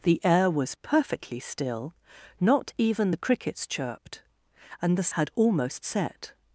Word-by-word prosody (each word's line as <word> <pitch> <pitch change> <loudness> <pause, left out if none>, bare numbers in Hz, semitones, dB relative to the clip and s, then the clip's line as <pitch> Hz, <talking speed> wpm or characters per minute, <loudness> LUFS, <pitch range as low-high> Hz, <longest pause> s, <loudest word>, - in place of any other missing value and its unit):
The 170 -2 +4
air 185 +1 +6
was 145 -6 -1
perfectly 285 - -1
still, 130 +2 -6 0.5
not 245 +9 +3
even 220 -4 +2
the 165 - 0
crickets 250 -1 -1
chirped, - - -7 0.6
and 175 +1 +2
the 185 -3 +1
had 155 -3 0
almost 195 - +1
set. - - -4
175 Hz, 135 wpm, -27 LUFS, 150-225 Hz, 0.6 s, air